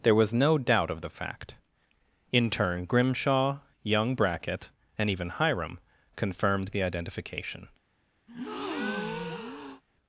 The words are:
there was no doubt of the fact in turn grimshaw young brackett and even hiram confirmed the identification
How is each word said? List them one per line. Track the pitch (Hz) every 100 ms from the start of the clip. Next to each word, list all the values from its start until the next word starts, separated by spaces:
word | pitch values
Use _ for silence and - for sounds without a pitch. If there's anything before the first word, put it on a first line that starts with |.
there | 117
was | 107 107
no | 117 143 156
doubt | 127 110 85
of | 82
the | 80
fact | - 85 - - - _ _ _ _ _ _ _
in | 123 117
turn | - 95 87 90
grimshaw | 123 127 123 143 135 135 139 _ _
young | 107 107 113 131
brackett | 98 85 - 87 - _ _ -
and | 104
even | 92 87
hiram | - 160 107 80 87 _ _ _ -
confirmed | 104 87 101 98 95
the | 101
identification | 92 85 85 - - 82 - - 92 _ _ _ _ _ _ 240 247 285 392 302 208 202 214 165 175 196 233 277 277 269 _ _